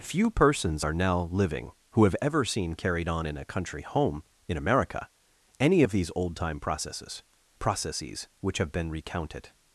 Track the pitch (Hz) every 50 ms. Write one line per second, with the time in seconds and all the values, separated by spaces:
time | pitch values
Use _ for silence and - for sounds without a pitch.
0 | - - - 175 220 233 - - 160 143 143 - - 90 78 73 78 76 80 85
1 | 92 95 90 90 87 82 90 98 101 85 73 62 58 62 - _ _ _ - 113
2 | 107 98 85 - - 147 151 156 117 - - 113 90 82 82 - - 95 87 85
3 | 82 85 82 82 80 78 76 71 - - - 95 87 - - 71 - - - 139
4 | 147 107 73 76 - _ _ _ _ - 90 73 69 92 123 135 - - - -
5 | - - _ _ _ _ _ _ _ _ _ _ 127 156 196 180 139 101 107 98
6 | 87 - - 87 90 87 85 - 90 82 78 73 - - 78 76 - 76 - -
7 | - - - - _ _ _ _ _ _ _ _ - 113 98 - - 82 76 -
8 | 80 58 50 - - _ _ _ - 95 - - 98 78 - 90 82 80 78 80
9 | - - - 87 78 73 - 65 - - _ _ _ _